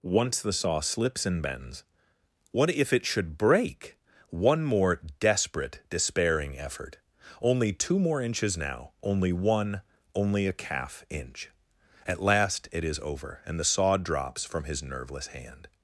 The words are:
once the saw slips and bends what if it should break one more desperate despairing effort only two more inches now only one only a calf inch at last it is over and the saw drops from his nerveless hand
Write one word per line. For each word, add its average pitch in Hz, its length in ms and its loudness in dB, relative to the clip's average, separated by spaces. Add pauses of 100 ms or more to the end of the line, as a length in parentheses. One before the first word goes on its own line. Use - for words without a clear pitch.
once 107 380 2
the 101 120 -2
saw 82 260 0
slips - 460 -2
and 90 160 0
bends 64 420 -8 (680)
what 139 180 4
if 143 220 0
it 123 140 2
should 82 320 -2
break 143 600 2 (320)
one 127 340 4
more 98 380 4 (180)
desperate 101 680 0
despairing 78 680 0
effort - 400 -10 (440)
only 120 320 4
two - 260 0
more 160 220 2
inches 110 360 0
now 69 340 -6 (120)
only 95 300 2
one 101 480 0 (340)
only 101 320 2
a 92 60 0
calf - 560 -8
inch 65 420 -10 (560)
at 90 140 -4
last 101 500 2
it 82 120 -2
is 78 160 -2
over - 460 -8
and 82 140 -4
the 82 60 -2
saw 98 340 4
drops 76 460 -4
from 80 200 -6
his 73 180 -6
nerveless 67 460 -10
hand 62 400 -16 (160)